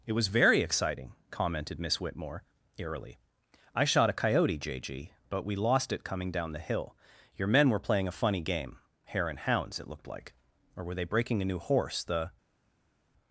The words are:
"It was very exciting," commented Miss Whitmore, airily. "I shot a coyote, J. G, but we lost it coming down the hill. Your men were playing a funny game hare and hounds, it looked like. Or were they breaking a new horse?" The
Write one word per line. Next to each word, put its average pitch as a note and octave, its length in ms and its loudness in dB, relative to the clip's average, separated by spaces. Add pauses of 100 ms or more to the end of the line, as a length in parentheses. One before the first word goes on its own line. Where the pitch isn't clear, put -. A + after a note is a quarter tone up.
"It A2+ 80 -2
was A2 160 2
very D3+ 320 6
exciting," D2+ 520 -2 (160)
commented E2 500 -2
Miss D#2+ 220 -2
Whitmore, D#2+ 420 -6 (360)
airily. D2+ 400 -8 (560)
"I B2+ 100 2
shot B2+ 240 4
a G2+ 40 0
coyote, A#2 440 2
J. C#2+ 220 -4
G, C#2 340 -10 (160)
but G2 160 -2
we G2+ 100 -2
lost A#2 380 2
it F#2 100 -6
coming F#2 280 -4
down E2 220 -4
the D#2 140 -8
hill. G2+ 300 -4 (380)
Your G2 120 0
men C3+ 220 6
were G#2+ 100 4
playing G2 280 2
a F2+ 100 -6
funny G2+ 240 2
game D#2+ 380 -4 (240)
hare F2 260 -2
and D2 80 -6
hounds, - 420 -2
it - 80 -10
looked D2+ 200 -12
like. G1+ 260 -12 (420)
Or F#2 80 -8
were F2 120 -4
they F2+ 80 -2
breaking A2 400 2
a F#2+ 80 0
new F2+ 80 -2
horse?" - 440 0
The E2 280 -2 (1000)